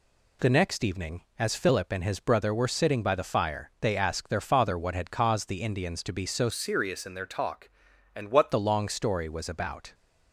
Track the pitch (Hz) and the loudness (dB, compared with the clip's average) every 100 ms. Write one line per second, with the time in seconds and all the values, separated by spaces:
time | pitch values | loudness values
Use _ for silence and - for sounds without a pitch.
0 | _ _ _ _ 123 135 196 - 107 90 | _ _ _ _ 4 4 4 0 -2 -2
1 | 80 85 _ - 113 - - 123 87 95 | -8 -8 _ -2 -2 2 4 4 2 -2
2 | 101 95 - 113 107 107 123 - 165 131 | -2 -2 2 2 2 0 0 2 2 2
3 | 101 92 87 113 82 73 - _ 117 98 | 0 -2 0 0 0 -4 -12 _ -2 2
4 | 95 - - 104 - 139 104 87 87 90 | 0 -2 -4 -4 2 2 4 0 -2 -4
5 | 85 - 117 110 - 95 110 101 87 85 | -6 0 2 2 -2 -6 -4 -4 -4 -6
6 | - 95 92 - 120 - - 202 98 90 | -6 -6 -6 -2 -2 -2 -2 -2 -2 -6
7 | 98 92 95 - 113 76 - _ _ _ | -10 -10 -8 -4 -4 -6 -18 _ _ _
8 | _ 107 104 131 - 117 104 107 104 - | _ -14 4 4 4 2 2 0 0 -2
9 | 120 90 80 80 - 78 82 - - _ | -2 -2 -4 -6 -8 -6 -8 -8 -16 _
10 | _ _ _ | _ _ _